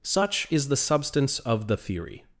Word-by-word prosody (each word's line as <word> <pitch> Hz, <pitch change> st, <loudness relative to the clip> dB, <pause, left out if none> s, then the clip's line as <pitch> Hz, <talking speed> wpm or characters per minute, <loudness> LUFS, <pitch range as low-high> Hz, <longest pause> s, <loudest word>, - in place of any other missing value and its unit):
Such 200 Hz, -1 st, +1 dB
is 150 Hz, -4 st, +2 dB
the 140 Hz, -1 st, +1 dB
substance 145 Hz, 0 st, +1 dB
of 110 Hz, -3 st, -2 dB
the 105 Hz, -2 st, +1 dB
theory. 90 Hz, -4 st, -9 dB
140 Hz, 175 wpm, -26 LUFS, 115-150 Hz, -, is